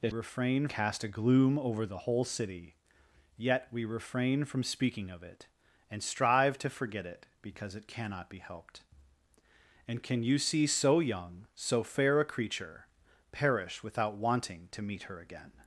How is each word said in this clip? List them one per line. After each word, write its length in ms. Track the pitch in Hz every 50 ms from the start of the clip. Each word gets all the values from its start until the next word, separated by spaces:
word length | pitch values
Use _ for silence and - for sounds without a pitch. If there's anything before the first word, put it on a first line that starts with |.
It 120 | -
refrain 600 | 113 107 117 110 - - 127 123 127 131 135 147
cast 360 | 143 - - 104 104 104 -
a 60 | -
gloom 500 | 107 101 113 107 123 127 131 135 131 139
over 280 | 147 131 123 110 107 113
the 120 | 95 98
whole 300 | 82 - - 117 120 127
city, 500 | - - - 117 95 92 87 85 78 _ _ _ _ _ _ _ _ _ - _ _ _
yet 300 | - 113 127 127 131 - -
we 140 | 117 120 117
refrain 600 | 107 113 113 - - - 127 123 127 135 143 147
from 180 | 139 - 131
speaking 480 | 123 - - - 131 123 - 110 101 92
of 120 | 90 85
it, 240 | 87 87 92 _ - _ _ _ _ _ _ _ _ _
and 120 | 110 104
strive 540 | - - - - 131 120 123 131 135 139 131 -
to 120 | - 135
forget 340 | - - 135 107 101 104 87
it 220 | 87 87 - - _ _ _
because 320 | - 104 95 - 107 101 95
it 120 | 110 104
cannot 440 | - - 117 113 104 98 90 90 _
be 80 | 98 87
helped." 420 | - - 92 82 - - - - - _ - - - _ _ _ _ _ _ _ _ _ _ _ _ _ _ _ _
"And 160 | - 117 120
can 200 | - - 127 120
you 160 | 117 123 139 143
see 260 | - - - 156 151
so 360 | 143 - - - 139 147 170
young, 460 | 160 123 104 90 87 87 87 90 104 _ _
so 280 | - - - 127 117
fair 360 | 110 - - - 139 139 147 147
a 60 | 151
creature 640 | - - - 113 104 - - 98 82 80 - - _ _ _ _ _ _ _ _ _
perish 520 | - - 143 143 127 104 92 87 - -
without 320 | - 107 - 120 110 107 104
wanting 540 | 101 110 117 120 123 - - 92 82 87 90
to 100 | - -
meet 220 | 107 101 101 92
her 160 | - - 98 85
again?" 340 | 85 80 90 82 76 69 - - -